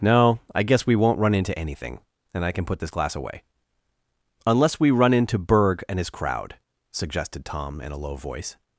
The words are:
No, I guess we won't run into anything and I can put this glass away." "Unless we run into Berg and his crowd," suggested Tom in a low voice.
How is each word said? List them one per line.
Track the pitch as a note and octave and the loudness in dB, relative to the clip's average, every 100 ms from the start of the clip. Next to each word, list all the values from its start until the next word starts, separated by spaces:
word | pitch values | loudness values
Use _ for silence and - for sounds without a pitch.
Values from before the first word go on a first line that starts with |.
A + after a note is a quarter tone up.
No, | G2+ A#2+ A#2 A#2 _ | 4 4 4 2 _
I | - | -4
guess | G#2 B2+ | 2 2
we | - | 2
won't | A2+ A2 F2+ | 2 2 2
run | G#2+ | 2
into | G2+ F#2 E2 | 2 -2 -6
anything | D#2+ C#2 B1 B1+ _ _ _ | -8 -10 -12 -14 _ _ _
and | F2+ | -6
I | F2 | -4
can | F2+ | -4
put | F2 F#2+ | -6 -6
this | E2 | -6
glass | E2+ D2+ | -6 -6
away." | D#2 A1 - _ _ _ _ _ _ _ _ _ _ - | -6 -10 -14 _ _ _ _ _ _ _ _ _ _ 0
"Unless | A#2 D#3 - | 4 2 4
we | D3 | 4
run | A#2+ B2 | 6 4
into | B2 A#2+ G#2+ | 4 2 -2
Berg | E2+ G#2+ G2 F2+ - | 4 4 4 0 -4
and | F#2 | -6
his | E2+ | -6
crowd," | - C#2+ A#1+ G1+ - _ _ _ | -6 -6 -6 -8 -18 _ _ _
suggested | - D#2 E2+ C#2+ D2 | -10 -6 -6 -8 -12
Tom | - D#2 C#2+ D2 | -10 -10 -8 -10
in | C#2+ | -10
a | C#2+ | -10
low | D2 C#2 | -8 -8
voice. | C#2 B1+ - - _ | -10 -10 -12 -16 _